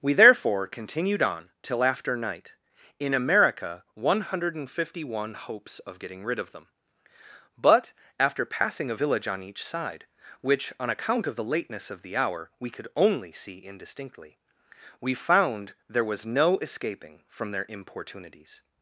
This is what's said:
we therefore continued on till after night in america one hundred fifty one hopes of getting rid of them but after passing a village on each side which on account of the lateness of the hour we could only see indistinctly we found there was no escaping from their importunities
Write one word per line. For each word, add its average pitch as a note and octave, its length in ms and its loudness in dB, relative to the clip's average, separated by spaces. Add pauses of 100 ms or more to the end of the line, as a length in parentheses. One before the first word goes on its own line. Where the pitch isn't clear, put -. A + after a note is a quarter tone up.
we C#3 120 2
therefore A#2 540 8
continued E3+ 540 -2
on F2 280 -2 (120)
till B2 220 0
after C3 340 0
night G#2 360 -8 (460)
in C#3 140 0
america B2+ 720 2 (100)
one D#3+ 280 2
hundred E3+ 480 -6
fifty D#3+ 400 -6
one A2 240 -4
hopes - 460 -12
of F#2 200 -14
getting F#2 240 -10
rid A2+ 160 -4
of F2+ 140 -10
them D#2+ 140 -18 (880)
but D3 340 6 (260)
after C3+ 280 2
passing E3 440 -2
a A2+ 60 -2
village A#2+ 320 0
on F#2+ 160 -4
each G2 220 -12
side A#2+ 420 -8 (340)
which C3+ 380 0
on B2 100 -2
account G#3+ 380 0
of C3 80 -2
the A2 100 -4
lateness A#2+ 460 -4
of F#2+ 140 -12
the F#2+ 120 -8
hour F2+ 440 -2
we A#2+ 100 -6
could A2+ 160 -12 (100)
only D3 360 2
see F#2 260 -12
indistinctly F#2+ 800 -14 (600)
we B2+ 160 -2
found B2+ 580 2 (160)
there A#2 140 2
was G#2 200 -2
no D3+ 360 2
escaping G2 680 -8
from G#2+ 220 -8
their G2 180 -4
importunities F2+ 960 -14 (200)